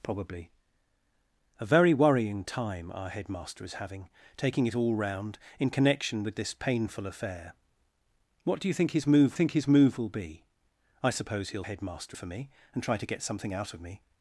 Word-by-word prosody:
"Probably. 95 -5 -8 1.1
A - - -7
very 165 +3 +8
worrying 125 -9 +4
time 95 -5 -6
our 95 0 -8
headmaster 95 -4 -9
is - - -10
having, 95 -2 -11 0.3
taking 135 -1 +1
it 115 0 -2
all 115 -1 +1
round, 105 0 -4 0.2
in 135 -3 +2
connection 135 -5 +2
with 110 - -6
this 110 -2 -4
painful 115 -5 -3
affair. 85 -2 -9 0.9
What - - -1
do - - -3
you 180 - +1
think 170 -2 +1
his 155 -3 -1
move 145 -3 +7
think 165 -4 +2
his 145 -3 0
move 140 -3 +7
will 115 -3 -3
be?" 85 -7 -10 0.6
"I - - +4
suppose 100 -4 -5
he'll 100 -4 -7
headmaster 95 -5 -10
for - - -11
me, 130 +10 -10 0.2
and - - -4
try - - -1
to - - -8
get - - -6
something 105 -2 -5
out 105 +1 -6
of - - -15
me." 85 +3 -15
110 Hz, 185 wpm, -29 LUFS, 95-135 Hz, 1.1 s, very